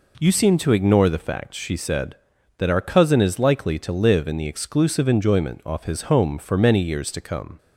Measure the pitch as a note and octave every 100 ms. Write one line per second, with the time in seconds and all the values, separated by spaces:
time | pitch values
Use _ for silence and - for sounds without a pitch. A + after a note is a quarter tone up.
0 | _ - D#3+ - G#3+ F3 D3 G#2 G2 G#2
1 | F#2+ D#2+ - - - - - F2 - D2
2 | C2+ - _ _ _ _ F2+ F2+ - F#3
3 | D#3+ C#3 F#2+ F#2 C3 C#3+ - D#2+ - F2+
4 | A2+ F2+ D2 D#2+ D2+ - - D3 D#3 -
5 | C3 A#2 G#2 G2 D2 A#1 - D#2+ - D#2+
6 | - D3 E2 C#2+ - F#2+ A#2 G#2+ E2+ D2
7 | C#2 - - D2 G1+ - _